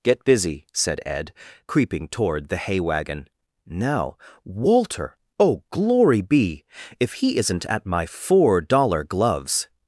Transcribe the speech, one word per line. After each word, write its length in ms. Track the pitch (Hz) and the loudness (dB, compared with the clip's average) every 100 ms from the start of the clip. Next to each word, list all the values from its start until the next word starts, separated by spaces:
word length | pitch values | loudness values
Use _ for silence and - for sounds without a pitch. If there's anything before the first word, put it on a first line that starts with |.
"Get 200 | - 123 | 2 0
busy," 420 | - 123 90 71 _ | 2 2 2 -6 _
said 280 | - - 73 | -4 -4 -4
Ed, 260 | - 71 - _ - - - | -6 -8 -8 _ -20 -20 -4
creeping 420 | 151 117 78 78 | -2 0 -4 -8
toward 400 | - 98 76 73 | -2 -2 -2 -4
the 80 | 90 | -8
hay 220 | - 95 | -2 -2
wagon. 480 | 82 78 76 76 71 _ _ _ - | 0 -2 -4 -10 -12 _ _ _ -12
"Now, 500 | 85 123 143 69 - - _ | -6 -4 -2 -4 -8 -20 _
Walter 720 | - 95 127 240 220 - 73 _ _ - | -14 -2 2 2 0 -8 -10 _ _ 0
Oh, 220 | 196 117 _ | 2 2 _
Glory 500 | - 214 247 208 110 | -2 2 4 4 4
be! 440 | 92 147 95 76 _ - - - | 2 2 2 -4 _ -20 -20 -4
If 140 | 123 | -4
he 220 | - 262 127 | 0 0 0
isn't 280 | 107 90 - | -2 -4 -4
at 180 | 107 | -6
my 200 | 95 87 | -2 -4
four 540 | 85 - - 190 143 90 | -4 -10 2 4 6 4
dollar 460 | 78 135 131 80 | 2 2 2 0
gloves!" 640 | 73 92 117 76 67 - - _ | -2 0 0 0 -4 -6 -8 _